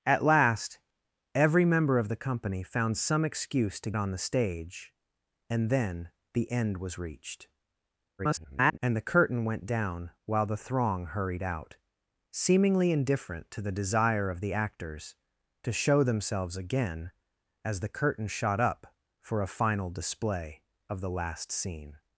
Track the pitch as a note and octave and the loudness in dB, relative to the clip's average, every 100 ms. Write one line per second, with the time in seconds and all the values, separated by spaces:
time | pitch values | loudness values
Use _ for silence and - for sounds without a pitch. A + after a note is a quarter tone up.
0 | - C#3 D3 D#3 B2 A2 - - _ _ | 2 2 6 6 6 2 -6 -14 _ _
1 | _ _ _ C3+ D3+ E3+ F3 E3 D3+ B2+ | _ _ _ 4 6 6 6 4 4 2
2 | G#2 A2+ C3+ B2 G#2 F#2 F#2 B2 A2+ G#2+ | 2 -2 -2 -2 -2 -4 -4 0 0 0
3 | - D#3 D#3 - - C#3 G#2 - A2 G#2+ | 0 0 0 -4 -2 0 0 -2 -4 -2
4 | G2 F#2 - C3 G#2+ E2+ E2 - - _ | -2 -4 -2 0 0 -2 -8 -14 -20 _
5 | _ _ _ _ _ A#2 A2+ C3+ G#2+ E2+ | _ _ _ _ _ 0 2 2 0 -4
6 | E2+ _ _ B2 A2+ B2 A2 F#2 F#2 F2 | -10 _ _ -4 -2 0 0 -2 -6 -6
7 | F2 - - - - _ _ _ _ _ | -8 -10 -16 -16 -20 _ _ _ _ _
8 | _ - G2 - D#2 C#2 C3+ - B2 A2 | _ -4 -2 -2 -6 0 0 2 -2 0
9 | - E3+ E3 A#2+ A2 A2 G2+ A#2 G2+ F2 | 2 4 4 2 -2 -4 -2 -2 -2 -4
10 | F2 _ - G#2+ G#2+ G#2+ - C3 A#2 F#2 | -10 _ -2 0 0 -2 -2 0 0 0
11 | E2+ G#2 F#2+ F2+ F#2 E2 - - _ _ | -4 -2 -2 -2 -4 -6 -10 -20 _ _
12 | _ _ _ - - F#3 G3 F#3+ F3+ D#3 | _ _ _ -4 4 4 6 4 4 2
13 | B2+ C#3 - E2 - - G2+ F#2+ F#2+ A2 | 2 0 -2 -12 -10 -6 -4 -2 0 2
14 | A2+ G#2+ G2 F2 G2+ G2 G#2+ - E2 D#2 | 4 2 0 -2 -2 -2 -4 -6 -10 -10
15 | - - _ _ _ _ - - - C#3+ | -14 -20 _ _ _ _ -6 -2 2 4
16 | B2+ A2 - G2+ F2+ F#2 F2+ C3 G#2+ D#2+ | 4 2 -2 -4 -4 -6 -4 -2 -2 -4
17 | E2+ _ _ _ _ _ A2 F#2+ G2+ - | -10 _ _ _ _ _ -6 -4 -6 0
18 | D3 - A2 - A2 G2+ A#2+ - - _ | -2 0 -6 -2 0 2 2 0 -14 _
19 | _ _ - A2 G2 - A2 G#2 F#2 F2 | _ _ -4 -2 -2 0 0 0 -4 -6
20 | D#2+ - A2+ F#2 D#2+ D2+ _ _ _ G2 | -8 -4 -2 -2 -6 -12 _ _ _ -6
21 | F#2 F2+ E2+ D#2+ - - G2 D#2+ D2 D2 | -4 -2 -4 -6 -8 -6 -6 -8 -12 -18
22 | _ | _